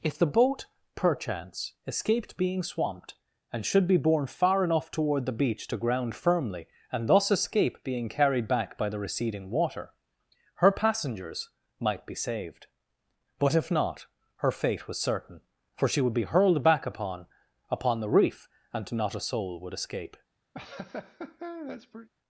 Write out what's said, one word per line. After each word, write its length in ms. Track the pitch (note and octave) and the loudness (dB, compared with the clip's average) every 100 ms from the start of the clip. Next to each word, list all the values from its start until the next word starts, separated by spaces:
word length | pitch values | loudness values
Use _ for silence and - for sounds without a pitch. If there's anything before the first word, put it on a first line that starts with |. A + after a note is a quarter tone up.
If 160 | D#3+ - | -4 0
the 100 | D#3 | 2
boat, 380 | A3 C4 C4+ - _ _ | 4 4 2 -10 _ _
perchance, 760 | - F3+ D3 - F2+ F#2 - - _ | 0 0 0 -4 -6 -6 -12 -12 _
escaped 500 | - - - A#3 - | -8 -4 0 0 -2
being 280 | - F3+ F#3 | -2 -2 0
swamped 500 | - - A#2+ F#2 - - _ _ _ | -4 -2 -4 -4 -14 -20 _ _ _
and 120 | A#2 | -6
should 220 | G#2 G3 F3 | 2 2 4
be 100 | F3+ | 4
borne 280 | C#3+ D#3 | 4 2
far 380 | C3+ - F#3 G3 | 0 0 2 4
enough 260 | F3 E3 - | 2 0 -2
toward 360 | - D3+ C#3+ | -2 0 0
the 60 | B2+ | -2
beach 360 | A2+ C#3 G#2+ - | 0 0 0 -4
to 100 | G#2+ | -2
ground 380 | A#2 B2+ A#2+ | 0 0 -2
firmly 520 | - F3 F3 B2 F2+ E2 _ _ | 0 0 2 0 -6 -10 _ _
and 160 | A#2 A2+ | -4 4
thus 220 | F#3+ - | 4 6
escape 540 | G#2 - A3 C#3+ - | 0 0 2 0 0
being 260 | C3+ B2+ A#2 | -6 -4 -4
carried 380 | - C#3+ B2+ A2+ | 2 2 2 0
back 300 | A#2+ G2+ - | 0 -2 -2
by 120 | G#2 | -2
the 100 | G#2 | -2
receding 520 | G2+ - A#2 G2+ F#2+ | -6 -2 -4 -4 -4
water, 420 | A#2+ D#3+ - - _ _ _ _ _ _ | -2 -2 -4 -12 _ _ _ _ _ _
her 160 | - F#3 | 4 4
passengers 760 | G3 A3 G#3+ C#3+ G#2 F2 D#2 - _ _ _ | 6 0 0 -4 -6 -8 -10 -12 _ _ _
might 260 | A2 G2 | -2 -2
be 100 | - | -6
saved; 520 | G2 - A2+ F2 - - _ _ _ _ _ _ _ | -6 -4 -4 -6 -12 -20 _ _ _ _ _ _ _
but 160 | C#3 | 2
if 160 | D#3+ - | 2 2
not, 380 | E3 G2+ - - _ _ _ | 0 0 -4 -18 _ _ _
her 140 | C3+ | 0
fate 360 | - C3+ G2+ - | 2 -2 -2 -6
was 120 | G#2+ | -4
certain, 420 | - G#2 - E2+ _ _ _ | -2 -2 -4 -20 _ _ _
for 120 | - C3 | 0 0
she 140 | - | 2
would 120 | B2 | 2
be 160 | A2+ G2 | 0 2
hurled 340 | F3 G3 D#3+ | 4 6 6
back 240 | C#3 D#3 B2+ | 4 4 -2
upon 400 | - G2+ F2+ F2+ _ _ _ _ | -4 -6 -6 -12 _ _ _ _
upon 300 | A#2+ B2 A#2 | -2 0 0
the 100 | G#2+ | 2
reef 400 | D#3+ E3+ - - _ _ | 4 2 -2 -20 _ _
and 180 | A#2 A2 | -8 -4
not 240 | A#2 G#2+ | -2 -2
a 40 | G#2 | -4
soul 400 | - A#2+ F#2+ F2 | -4 -4 -4 -8
would 140 | F2+ | -8
escape. 440 | - - G2 E2+ - _ _ _ - - - F#3 A3+ - _ E4 _ E4+ E4+ C#4+ B3+ _ A3+ A3 _ | -8 -8 -8 -10 -14 _ _ _ -18 -16 -16 -12 -14 -14 _ -18 _ -12 -10 -12 -12 _ -20 -20 _